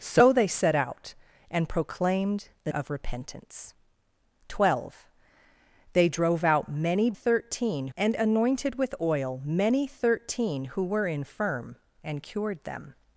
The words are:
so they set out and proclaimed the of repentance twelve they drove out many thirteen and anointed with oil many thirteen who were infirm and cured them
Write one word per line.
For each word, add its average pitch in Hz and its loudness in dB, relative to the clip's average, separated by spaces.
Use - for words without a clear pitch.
so 247 6
they 240 4
set 165 0
out - -4
and 165 -2
proclaimed 190 -2
the - -4
of 143 -6
repentance - -8
twelve - 0
they 175 6
drove 170 2
out 151 2
many 175 0
thirteen 220 -2
and 214 0
anointed 233 0
with 262 -2
oil 135 0
many 214 2
thirteen 220 -2
who 185 -4
were 202 -2
infirm 143 -4
and 151 -6
cured 208 -6
them 139 -10